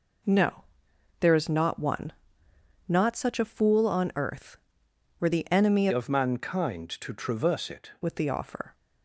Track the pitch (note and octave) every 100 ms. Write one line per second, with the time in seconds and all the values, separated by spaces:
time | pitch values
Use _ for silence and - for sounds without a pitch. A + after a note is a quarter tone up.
0 | _ _ - G3 D#3+ - _ _ _ _
1 | _ _ E3+ D#3+ D3+ D#3 E3 - D3 -
2 | - - _ _ _ _ _ _ - F3
3 | A3 - B3 - A3 - G#3+ G#3+ A3 F3+
4 | F3+ - C#3 C3 - - _ _ _ _
5 | _ _ E3+ E3 - F#3 G#3 G3+ G3 B2
6 | B2 C#3 B2+ B2 - F#3 D3+ F2 E2 -
7 | - A2 - A2+ D#3+ D#3 - C#2 - -
8 | E3+ - D3+ - - - - _ _ _